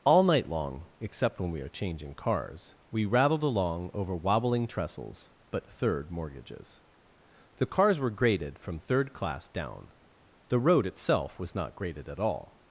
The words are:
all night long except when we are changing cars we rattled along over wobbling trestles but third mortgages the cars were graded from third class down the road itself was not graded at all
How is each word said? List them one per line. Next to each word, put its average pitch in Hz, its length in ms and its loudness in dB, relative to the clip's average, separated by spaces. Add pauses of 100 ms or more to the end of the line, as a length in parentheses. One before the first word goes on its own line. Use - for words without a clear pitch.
all 165 200 8
night 165 260 4
long 73 360 -4 (140)
except - 400 -2
when 90 120 -2
we 78 100 -4
are 65 80 -8
changing 76 460 -6
cars - 600 -4 (140)
we 110 160 0
rattled 139 380 2
along 90 500 0
over 95 220 -2
wobbling 117 500 2
trestles - 680 -8 (180)
but - 200 -6
third 78 380 -2
mortgages 73 720 -10 (760)
the 131 100 0
cars 190 320 4
were 131 100 0
graded 98 480 2
from 85 220 -8
third 135 340 0
class 69 340 -6
down 52 440 -8 (580)
the 123 80 2
road 131 300 4
itself 92 520 -2
was 87 140 -8
not 82 220 -4
graded 73 340 -8
at 71 100 -8
all 92 400 -4 (100)